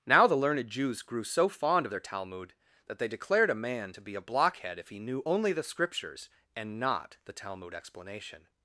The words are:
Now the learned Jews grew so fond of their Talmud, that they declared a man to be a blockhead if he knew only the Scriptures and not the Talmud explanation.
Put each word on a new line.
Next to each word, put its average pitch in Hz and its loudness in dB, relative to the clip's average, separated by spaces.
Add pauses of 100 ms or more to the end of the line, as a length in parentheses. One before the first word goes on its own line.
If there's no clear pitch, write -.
Now 160 10
the 180 6
learned 139 2
Jews 123 -2
grew 117 -6
so 170 4
fond 170 2
of 101 -4
their 98 -4
Talmud, 92 -8 (340)
that 110 -8
they 117 0
declared 196 2
a 135 2
man 113 -4
to 101 -18
be 101 -10
a 95 -6
blockhead 117 0
if 85 -14
he 104 -12
knew 127 -4
only 196 2
the 156 -2
Scriptures - -6 (260)
and 107 -8
not 120 -2
the - -14
Talmud 92 -10
explanation. 90 -14 (160)